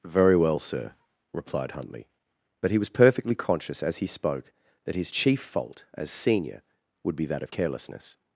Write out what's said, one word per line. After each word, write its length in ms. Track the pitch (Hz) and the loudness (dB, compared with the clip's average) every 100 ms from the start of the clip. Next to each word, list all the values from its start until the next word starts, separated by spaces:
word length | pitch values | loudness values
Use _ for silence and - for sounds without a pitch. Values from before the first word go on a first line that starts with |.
"Very 320 | 87 90 95 | 0 4 6
well, 220 | 90 80 76 | 6 4 2
sir," 380 | - 65 55 - _ _ _ | -2 -8 -8 -16 _ _ _
replied 420 | 82 - 71 65 | -12 -6 -6 -4
Huntley. 340 | 65 - 58 - _ _ _ _ _ | -8 -12 -14 -18 _ _ _ _ _
But 120 | 92 | 0
he 60 | 107 | 0
was 120 | 104 | 0
perfectly 460 | - 123 127 120 | 6 6 6 -2
conscious, 480 | 120 - 85 - 73 | -4 0 -2 -2 -4
as 140 | 73 - | -4 -2
he 100 | 92 | -6
spoke, 440 | - 82 67 - _ _ _ | -2 -4 -4 -8 _ _ _
that 100 | - | -6
his 160 | 85 85 | -4 -2
chief 320 | - 135 135 | 0 2 0
fault, 440 | - - 62 - _ - | -2 -6 -6 -14 _ -12
as 140 | 76 | -6
senior, 520 | - 127 107 71 50 _ _ _ _ | -2 2 2 0 -10 _ _ _ _
would 140 | 92 78 | -6 -4
be 80 | 76 | -4
that 180 | 73 | -4
of 80 | - | -6
carelessness. 680 | - 82 64 - - - - _ | -2 -2 -2 -10 -14 -18 -20 _